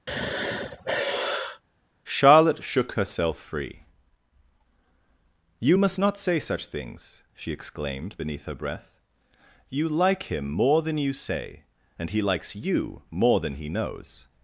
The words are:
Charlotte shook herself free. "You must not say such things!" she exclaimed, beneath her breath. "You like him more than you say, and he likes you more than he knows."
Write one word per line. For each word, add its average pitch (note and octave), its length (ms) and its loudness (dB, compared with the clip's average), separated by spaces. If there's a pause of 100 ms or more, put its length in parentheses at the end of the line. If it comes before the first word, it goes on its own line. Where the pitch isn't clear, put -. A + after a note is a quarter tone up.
(2000)
Charlotte D#3 540 8
shook B2+ 300 0
herself F2 440 0
free. - 440 -8 (1800)
"You E3+ 200 4
must F#3+ 240 2
not G3+ 180 0
say E3+ 220 2
such - 260 -2
things!" - 560 -10 (100)
she - 200 -8
exclaimed, C#2+ 680 -6
beneath D#2 300 -6
her D2+ 80 -6
breath. C#2+ 340 -8 (800)
"You D3 180 -2
like F3+ 380 0
him C#2+ 260 -4
more B2 300 2
than D#3 160 -4
you C#3 160 -2
say, D2 520 -6 (340)
and F#2 100 -4
he G#2 140 0
likes G2 340 -2
you A2 540 -4
more G#2 280 4
than D2+ 180 -2
he D2 120 -8
knows." D2+ 600 -6 (160)